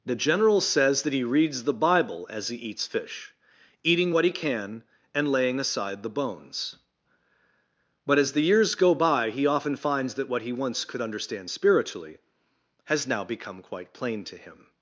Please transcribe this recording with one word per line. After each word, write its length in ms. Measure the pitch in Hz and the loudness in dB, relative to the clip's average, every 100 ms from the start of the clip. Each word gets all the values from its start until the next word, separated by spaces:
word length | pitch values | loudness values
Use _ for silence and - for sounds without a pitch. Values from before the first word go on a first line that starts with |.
The 100 | - | -4
General 460 | 117 143 180 220 202 | -2 2 4 4 4
says 420 | - 151 135 139 | 4 4 4 4
that 100 | 151 | 0
he 100 | 135 | -2
reads 400 | 120 143 160 131 | 2 4 4 0
the 100 | 120 | -4
Bible 520 | 113 160 180 120 85 87 | 0 4 4 2 -6 -8
as 180 | 107 104 | -8 -6
he 100 | 120 | -8
eats 300 | 117 98 - | -8 -8 -4
fish, 460 | 110 80 - - _ _ _ _ _ | -4 -6 -14 -16 _ _ _ _ _
eating 320 | 160 170 175 | 2 2 4
what 120 | 165 | 4
he 60 | 175 | 2
can, 520 | 175 156 117 101 113 _ _ _ | 0 -2 -2 -4 -10 _ _ _
and 180 | 147 147 | -2 2
laying 280 | 135 127 131 | 2 2 0
aside 440 | 135 - 98 101 | -2 -4 -4 -4
the 60 | 110 | -6
bones; 680 | 107 131 85 71 - - - _ _ _ _ _ _ _ _ _ _ _ _ 139 | -4 -4 -6 -12 -10 -10 -12 _ _ _ _ _ _ _ _ _ _ _ _ 2
but 100 | 143 | 2
as 160 | 139 | 4
the 80 | 147 | 2
years 340 | 160 214 202 | 4 4 2
go 200 | - 180 | 4 4
by 340 | 147 165 135 113 | 4 2 2 0
he 160 | 117 | 0
often 300 | 143 143 147 | 0 0 -2
finds 400 | 131 147 139 131 | -2 -2 0 -2
that 140 | 110 127 | -4 -4
what 140 | 123 | -4
he 100 | 117 | -4
once 320 | 123 131 117 | -4 -4 -4
could 160 | - 123 | -6 -6
understand 500 | 113 107 - 104 90 | -6 -6 -6 -8 -8
spiritually 680 | - 196 175 - 90 78 78 _ _ _ _ _ _ | 0 4 4 2 -8 -14 -18 _ _ _ _ _ _
has 220 | - 151 131 | -4 -2 -2
now 160 | 110 | -4
become 380 | 98 113 - 95 | -4 -8 -10 -14
quite 300 | - 92 90 | -12 -12 -12
plain 320 | - 127 110 | -8 -6 -6
to 140 | 92 90 | -8 -16
him. 300 | 87 85 _ _ | -20 -20 _ _